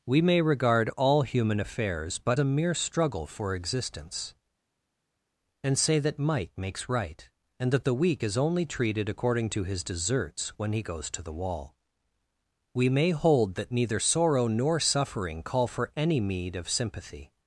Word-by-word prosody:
We 130 +5 +4
may 175 +1 +5
regard 120 -8 +3
all 140 +2 +5
human 110 -4 0
affairs 95 -4 -3
but 120 +5 0
a 145 - +4
mere 150 +6 +1
struggle 155 - -1
for 95 +6 -5
existence, 95 +7 -5 1.3
and 135 0 +2
say 155 +3 +5
that 150 0 -1
might 150 +1 -1
makes 95 -1 -7
right, 110 -10 -4 0.3
and 125 +1 -1
that 140 -4 +2
the 130 - +2
weak 160 -1 +1
is 110 -1 -2
only 165 +6 +1
treated 110 -7 -2
according 120 +2 0
to 105 -2 -2
his 95 -1 -4
deserts 105 +7 -2
when 105 0 -3
he 110 - -1
goes 85 -6 -7
to 95 - -5
the 80 -2 -11
wall. 80 -4 -7 1.0
We 125 +1 +3
may 150 +7 +3
hold 145 - +3
that 105 +3 -6
neither 120 -3 0
sorrow 160 -8 +4
nor 130 +9 +1
suffering 90 - +1
call 125 +5 0
for 120 +1 -4
any 150 -2 +2
meed 95 -2 -4
of 85 -1 -9
sympathy. 70 -3 -4
120 Hz, 170 wpm, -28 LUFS, 95-140 Hz, 1.3 s, may